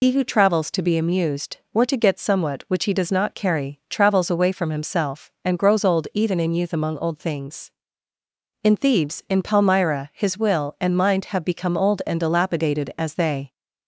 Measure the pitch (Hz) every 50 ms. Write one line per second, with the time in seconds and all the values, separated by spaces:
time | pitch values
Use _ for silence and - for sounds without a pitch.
0 | 254 254 254 277 262 - - 226 196 190 180 165 156 - - - 165 175 165 165
1 | 165 170 180 185 175 156 139 143 - - - _ _ _ _ 220 247 - 285 233
2 | 220 196 185 - - - 196 190 170 147 139 131 - _ 185 180 - 208 185 190
3 | 180 - 196 185 202 208 _ - - 190 170 151 139 139 143 _ _ _ - -
4 | 202 208 202 190 175 - 175 165 180 185 190 - 180 156 156 151 151 - - 175
5 | 156 139 135 - - _ _ _ _ 180 180 170 202 202 214 208 - 190 170 165
6 | 151 - _ 202 220 208 190 170 165 165 165 170 175 170 - 156 156 156 160 -
7 | 170 170 156 _ - 170 151 139 139 139 - - - - _ _ _ _ _ _
8 | _ _ _ _ _ _ _ _ _ _ _ _ - 214 214 - - 277 262 180
9 | 151 147 - - _ _ 196 190 - - 214 202 202 196 185 190 180 165 147 139
10 | 139 - _ - - 196 - 202 220 214 185 156 147 143 - _ 185 180 180 180
11 | 185 202 196 190 185 - - 185 156 - 175 - - 180 175 175 185 202 208 175
12 | - - 165 165 165 160 170 170 185 185 175 156 160 151 147 147 143 - - -
13 | 165 151 - - 170 160 147 135 139 - _ _ _ _ _ _ _